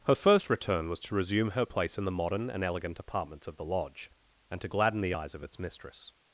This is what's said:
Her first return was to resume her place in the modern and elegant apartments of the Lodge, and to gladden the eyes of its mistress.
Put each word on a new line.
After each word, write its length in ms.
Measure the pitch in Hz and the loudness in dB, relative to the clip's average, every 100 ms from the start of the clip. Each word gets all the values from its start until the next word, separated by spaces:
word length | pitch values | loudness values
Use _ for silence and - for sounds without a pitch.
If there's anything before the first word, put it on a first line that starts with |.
Her 100 | - | 4
first 340 | 135 196 202 - | 6 8 6 6
return 400 | 113 - 90 82 | 0 2 0 0
was 100 | 85 | -4
to 140 | - | -2
resume 360 | 101 92 104 110 | 0 2 2 2
her 140 | 117 | 0
place 320 | 117 - 87 - | 0 0 0 0
in 80 | |
the 60 | 95 | -2
modern 380 | 92 85 98 120 | 0 0 -2 -2
and 140 | 95 | -2
elegant 340 | 92 87 85 85 | -2 -2 -4 -8
apartments 480 | - 98 78 78 - | -4 -4 -4 -8 -12
of 100 | 85 | -8
the 80 | |
Lodge, 440 | 80 92 71 - - _ _ _ _ | -2 -2 -2 -8 -18 _ _ _ _
and 100 | 92 | -8
to 80 | 90 | -4
gladden 340 | 98 110 107 | 2 2 2
the 120 | 92 | 0
eyes 220 | 87 76 | -2 -4
of 100 | 76 | -10
its 160 | 73 - | -12 -8
mistress. 540 | 87 - 71 - - _ _ | -8 -8 -12 -14 -16 _ _